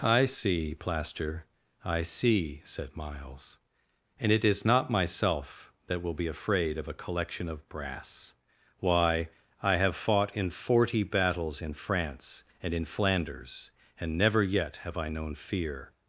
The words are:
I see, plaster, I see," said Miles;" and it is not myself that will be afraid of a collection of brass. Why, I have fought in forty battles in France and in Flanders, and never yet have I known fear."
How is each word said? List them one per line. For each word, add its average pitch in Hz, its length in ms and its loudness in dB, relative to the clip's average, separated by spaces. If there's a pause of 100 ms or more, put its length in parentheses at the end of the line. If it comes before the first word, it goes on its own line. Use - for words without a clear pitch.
I 120 220 4
see, 82 480 -2
plaster, 80 720 -4 (400)
I 85 160 0
see," 82 640 0
said - 340 -8
Miles;" 71 600 -10 (600)
and 107 120 2
it 107 120 4
is 104 220 2
not 127 240 4
myself 90 840 0 (140)
that 87 160 -2
will 85 140 -2
be 85 100 -2
afraid 80 540 0
of 76 80 -6
a 78 60 -8
collection 87 540 -4
of 80 220 -8
brass. - 640 -10 (460)
Why, 85 500 4 (320)
I 95 160 2
have 92 180 4
fought 101 400 2
in 95 140 0
forty 117 540 2
battles 87 580 0
in 78 120 -4
France 80 680 -4 (200)
and 85 100 -2
in 82 120 -2
Flanders, 78 840 -2 (300)
and 80 180 -2
never 107 240 6
yet 92 360 0
have - 200 -8
I 78 120 -4
known 78 260 -4
fear." 76 580 -6 (160)